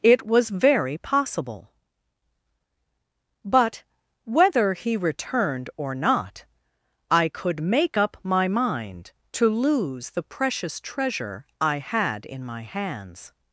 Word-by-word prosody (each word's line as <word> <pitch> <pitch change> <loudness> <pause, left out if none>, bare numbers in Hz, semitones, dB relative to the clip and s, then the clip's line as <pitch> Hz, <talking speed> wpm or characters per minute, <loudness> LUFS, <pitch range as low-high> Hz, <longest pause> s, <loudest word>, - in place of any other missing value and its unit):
It 240 +2 +7
was 230 +1 +4
very 200 - +3
possible. 280 - -2 1.7
But, 230 +2 +3 0.4
whether 245 - +4
he 225 +5 -2
returned 160 - -2
or 140 -3 -5
not, 130 - 0 0.6
I 165 -1 +5
could 170 0 -4
make 235 - +1
up 205 0 +2
my 185 0 +2
mind 120 - -3 0.2
to 230 -1 +4
lose 220 - -1
the 175 - -4
precious 205 - -3
treasure 130 - -5
I 155 -2 +1
had 160 - -2
in 130 -1 -11
my 115 -2 -9
hands. 110 - -8
190 Hz, 115 wpm, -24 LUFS, -, 1.7 s, It